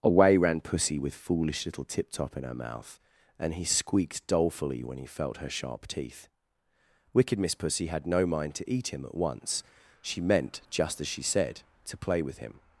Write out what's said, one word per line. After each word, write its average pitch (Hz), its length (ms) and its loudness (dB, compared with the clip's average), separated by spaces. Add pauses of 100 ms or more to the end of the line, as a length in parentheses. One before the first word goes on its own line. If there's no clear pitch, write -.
Away 95 340 8
ran 82 240 4
Pussy - 360 -2
with 71 160 -2
foolish 80 520 -2
little 80 180 -8
Tip - 280 -4
Top - 240 -6
in 67 80 -6
her 62 120 -8
mouth, 58 440 -10 (380)
and 80 160 -2
he 87 100 -6
squeaked - 640 0
dolefully 76 580 2
when 64 140 -8
he 65 80 -10
felt 67 320 -6
her 65 120 -8
sharp 62 360 -8
teeth. - 420 -10 (880)
Wicked 123 240 6
Miss 95 160 0
Pussy - 340 -2
had 80 200 -4
no 87 180 4
mind 78 300 -2
to - 140 -8
eat 123 220 -4
him 67 140 -8
at - 80 -14
once; - 500 -2 (380)
she - 180 -6
meant 87 420 2 (100)
just - 300 -2
as 73 60 -4
she - 140 -8
said, 71 400 0 (240)
to - 120 -10
"play 87 260 0
with 67 160 -6
him." 57 220 -14 (200)